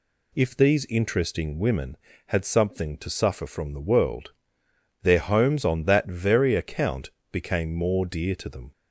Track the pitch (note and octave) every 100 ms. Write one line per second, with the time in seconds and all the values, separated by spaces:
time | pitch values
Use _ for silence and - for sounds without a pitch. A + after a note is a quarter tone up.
0 | _ _ _ - B2+ - C#3 D3+ C#3 A2+
1 | A2 F#2+ E2+ - D#2 D2+ A2 G2 C2+ D2+
2 | _ - _ G#2 - A2+ G#2+ - D#2 D2+
3 | - - G#2 - D2 - D2+ C#2+ D2+ A#2+
4 | D2+ A#1 - _ _ _ _ _ _ _
5 | F#2 E2+ D#2+ G#2 B2+ D3 G2 D#2+ D#2+ G2+
6 | - F2+ G2 A#2 C3+ G2 - - B2+ C2+
7 | - _ _ F#2 - F2 D#2+ E2 F2 F#2
8 | F2+ E2+ F2 F#2 - C#2 C2 _ _